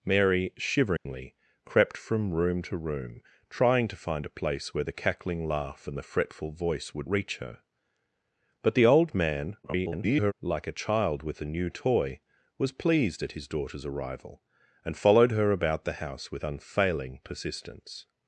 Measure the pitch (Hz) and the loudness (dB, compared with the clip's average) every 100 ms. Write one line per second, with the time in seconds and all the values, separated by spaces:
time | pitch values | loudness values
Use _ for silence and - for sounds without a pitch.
0 | - 98 98 92 92 - - - 113 82 | 4 4 6 4 0 -4 -2 0 2 0
1 | 69 64 65 _ _ _ - 113 104 - | -2 -10 -12 _ _ _ 2 4 4 0
2 | - 110 101 82 87 90 - 90 78 71 | -4 -2 0 2 2 0 -4 -6 -4 -4
3 | 62 58 _ _ _ - 120 127 113 - | -6 -14 _ _ _ 2 4 4 0 -4
4 | - 78 - - 78 69 - 76 71 - | -4 -4 -6 -4 -4 -4 -4 -4 -4 -2
5 | 98 87 92 85 80 73 69 - - 71 | -2 -2 -6 -4 -2 -2 -4 -10 -10 -10
6 | - - - - 80 78 85 76 - 76 | -4 -2 -2 -4 -10 -4 -2 -2 -6 -10
7 | 69 101 - - 62 - _ _ _ _ | -2 -2 -2 -8 -10 -14 _ _ _ _
8 | _ _ _ _ _ _ 113 127 117 147 | _ _ _ _ _ _ 0 6 6 6
9 | 170 98 80 73 78 - - 90 92 87 | 4 2 0 0 -6 -10 -4 -2 -2 -2
10 | 104 196 104 - 90 78 - - - 110 | 0 2 0 -2 -4 -4 -4 -8 -2 0
11 | 95 73 76 - 76 80 87 - 131 117 | 0 -2 -6 -6 -6 -4 -4 -2 0 2
12 | 69 - _ _ _ _ 131 - 170 160 | 0 -6 _ _ _ _ -6 -2 0 2
13 | 107 - 71 78 71 76 69 71 69 69 | 2 -2 -8 -8 -6 -6 -4 -8 -8 -6
14 | 65 65 - - _ _ _ _ 82 85 | -6 -10 -14 -20 _ _ _ _ -8 2
15 | 104 107 120 107 104 95 82 80 - 82 | 6 8 6 4 2 2 0 0 -4 -6
16 | 76 67 - 73 78 71 - - 98 78 | -8 -8 -10 -6 -6 -6 -4 0 2 0
17 | 65 67 - 73 78 - - - - - | -4 -12 -12 -8 -8 -8 -14 -16 -16 -18
18 | - _ | -20 _